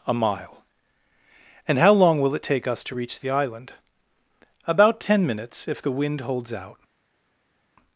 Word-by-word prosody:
"A 125 - 0
mile! 105 -5 -4 1.0
And - - +1
how 200 +4 +7
long 170 -7 +5
will 135 0 0
it - - -4
take 135 -3 -1
us 120 -2 -2
to 130 - -7
reach 120 -1 -4
the 135 - -6
island?" 130 -3 -4 0.9
"About 210 +7 +4
ten 205 -4 +3
minutes, 115 -1 -4
if 150 - -5
the 140 - -3
wind 145 +2 -4
holds 125 -2 -6
out." 95 -3 -12
135 Hz, 160 wpm, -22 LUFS, 120-155 Hz, 1.0 s, how